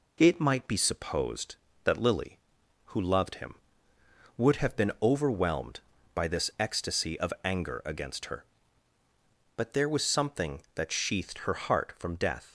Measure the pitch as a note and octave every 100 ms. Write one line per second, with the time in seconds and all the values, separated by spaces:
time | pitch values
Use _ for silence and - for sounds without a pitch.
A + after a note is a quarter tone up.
0 | _ - D#3+ F3 D3 C3 - F#2+ - -
1 | - D2 B1 A1+ - - _ _ - E2
2 | A#2+ F2+ - - _ _ _ _ - A2+
3 | F#2 F#2+ F#2 - A#1+ - _ _ _ _
4 | _ - - - B2 C#3 C3+ - G2+ -
5 | A2 C#3+ C#3+ G2+ F2 D2 A1+ - _ _
6 | _ - E2+ E2 - - G#2+ - - -
7 | E2 D#2+ F2 - F#2+ F#2 D2 B1 - D#2
8 | C#2 - - A#1+ _ _ _ _ _ _
9 | _ _ _ _ _ - A#2 C#3 D3 D3+
10 | - - C#3+ - D#2+ C#2 - - E2 -
11 | - G2+ - - - F#2 - G2 - -
12 | F2 E2+ F#2+ B1 -